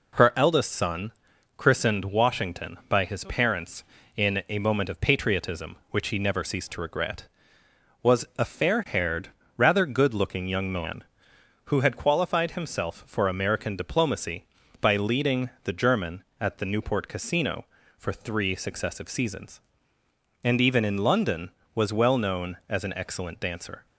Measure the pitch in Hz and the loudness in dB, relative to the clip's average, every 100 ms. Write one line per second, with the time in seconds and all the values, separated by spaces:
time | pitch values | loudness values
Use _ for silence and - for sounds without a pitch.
0 | _ - 120 - 151 156 - - 90 85 | _ 6 6 8 4 4 -2 -2 -2 -2
1 | 107 _ _ _ _ - 143 131 117 104 | -8 _ _ _ _ 2 4 4 2 0
2 | 95 104 123 - 95 85 87 85 _ 101 | -2 2 2 2 -6 -6 -12 -12 _ 0
3 | 92 98 - - 120 92 80 - _ - | 0 -6 -6 0 2 0 -6 -14 _ -20
4 | _ - 104 98 - 104 104 107 98 87 | _ -2 0 0 -4 -2 0 0 -2 -2
5 | - 139 - 92 - 80 82 - _ 104 | 0 2 2 0 -2 -8 -10 -14 _ -4
6 | - 104 101 92 82 95 - - 82 - | -2 -2 -2 -2 -4 -6 -8 -8 -6 -4
7 | 80 - - _ _ _ _ _ _ _ | -4 -6 -16 _ _ _ _ _ _ _
8 | 120 123 - - 120 - 156 226 - 98 | 4 4 2 -4 -4 0 0 0 0 -2
9 | 85 82 - _ _ - 127 180 170 123 | 0 -2 -8 _ _ 2 4 4 2 2
10 | 139 107 95 92 92 95 95 90 82 87 | 2 2 -2 -2 -2 -2 -2 -4 -6 -10
11 | - _ _ _ _ _ - 143 135 117 | -16 _ _ _ _ _ -2 2 2 2
12 | 147 151 180 170 165 - 165 - 85 - | 2 2 2 0 -2 -4 -6 -4 -4 -8
13 | - - 98 92 98 107 110 95 90 160 | -8 0 0 2 0 0 -2 -6 -2 0
14 | 160 107 - 85 _ _ _ - 110 104 | 0 -2 -6 -10 _ _ _ 0 2 2
15 | 104 123 143 127 127 - - 87 123 120 | 2 0 0 -2 -4 -6 -8 0 2 2
16 | 85 85 _ _ 101 - 95 107 - 101 | -2 -10 _ _ -6 -4 -4 -4 -2 -4
17 | - 98 - 170 147 - - _ _ _ | -4 -10 -4 -2 -2 -4 -12 _ _ _
18 | - 92 - 107 98 90 - - 90 - | -8 -6 -4 -2 -2 -2 -6 -4 -6 -6
19 | 80 - 117 95 - - _ _ _ _ | -8 -4 -4 -6 -14 -20 _ _ _ _
20 | _ _ _ _ 123 120 127 127 104 101 | _ _ _ _ 0 4 4 4 0 2
21 | 110 196 156 82 90 _ _ - 104 107 | 2 2 0 -2 -8 _ _ -2 0 2
22 | 120 131 104 92 90 92 - 101 98 92 | 2 4 0 -2 -4 -10 -6 -4 -4 -6
23 | 92 - 87 - 92 85 - 87 _ | -8 -8 -8 -6 -6 -6 -12 -16 _